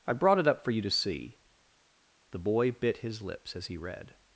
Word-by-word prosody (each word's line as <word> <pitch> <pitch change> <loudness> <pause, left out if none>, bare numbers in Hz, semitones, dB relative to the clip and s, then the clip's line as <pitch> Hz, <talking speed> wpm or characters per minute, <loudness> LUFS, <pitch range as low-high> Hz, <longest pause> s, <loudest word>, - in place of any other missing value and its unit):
I - - +1
brought 190 +10 +6
it 170 - +2
up 145 - +4
for 120 - 0
you 110 -1 0
to 100 -1 -4
see." - - 0 0.9
The 95 - -8
boy 115 +7 +2
bit 120 -1 -1
his 110 -2 -8
lips 95 - -10
as 90 +1 -7
he 90 - -9
read. 85 +2 -11
110 Hz, 220 wpm, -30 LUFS, 95-120 Hz, 0.9 s, brought